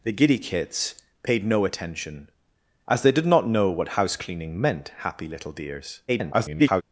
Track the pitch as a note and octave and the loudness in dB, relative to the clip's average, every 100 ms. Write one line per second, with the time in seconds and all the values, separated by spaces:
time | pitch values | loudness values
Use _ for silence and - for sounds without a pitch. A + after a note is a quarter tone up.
0 | A2+ G#2 D3 B2 - F2+ D2+ - - - | -6 4 4 4 0 -4 -4 -4 -6 -8
1 | _ _ - A#2 G#2 G#2+ F#2+ - E2+ E2 | _ _ 0 0 2 2 2 -2 -8 -8
2 | D#2+ D2 D2 _ _ _ _ _ - B2 | -10 -12 -18 _ _ _ _ _ -2 4
3 | C3+ C3+ E3+ E3+ A#2 A2 G2 E2+ E2 - | 4 4 4 4 4 2 2 0 -2 0
4 | F#2+ - - F2 D#2+ E2+ D3 E2 C#2 - | -2 -2 -8 -8 -8 -2 -2 -2 -10 -8
5 | F2 - D#2+ D#2 D#2 D2+ D2 C#2+ - - | -8 -8 -12 -10 -12 -10 -10 -10 -12 -14
6 | - A#2+ E2 A2+ A2 D2+ - F#2 - | -4 -2 0 -2 -2 2 4 4 0